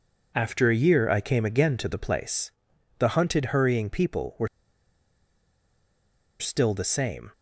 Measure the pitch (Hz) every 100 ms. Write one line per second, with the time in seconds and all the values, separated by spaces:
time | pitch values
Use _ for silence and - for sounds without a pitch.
0 | _ _ _ 123 113 - 120 113 156 160
1 | 113 101 - 123 110 113 156 120 98 104
2 | - 80 - - - _ _ _ _ _
3 | 117 160 170 160 127 139 131 120 104 -
4 | 180 - 64 - - _ _ _ _ _
5 | _ _ _ _ _ _ _ _ _ _
6 | _ _ _ _ - - 117 98 90 -
7 | 120 65 107 _